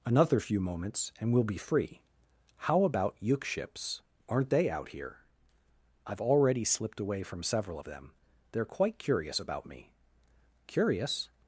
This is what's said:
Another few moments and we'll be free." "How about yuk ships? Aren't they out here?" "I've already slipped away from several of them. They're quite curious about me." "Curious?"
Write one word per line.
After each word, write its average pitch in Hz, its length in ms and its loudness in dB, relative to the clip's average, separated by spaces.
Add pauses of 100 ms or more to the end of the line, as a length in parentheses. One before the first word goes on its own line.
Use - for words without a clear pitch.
Another 131 340 6
few 104 200 0
moments 90 600 -4
and 113 120 0
we'll 123 120 4
be 104 140 -2
free." - 440 -2 (540)
"How 170 280 2
about 110 360 0
yuk 135 240 0
ships? - 580 -8 (260)
Aren't 131 220 0
they 143 200 2
out 76 200 -6
here?" 67 300 -12 (880)
"I've 104 140 -6
already 127 440 4
slipped - 340 -2
away 98 240 -2
from 87 200 -8
several 95 360 -2
of 73 80 -12
them. 69 280 -14 (380)
They're 113 140 0
quite 208 320 0
curious 85 420 0
about 73 260 -6
me." 67 280 -18 (760)
"Curious?" 151 600 0 (180)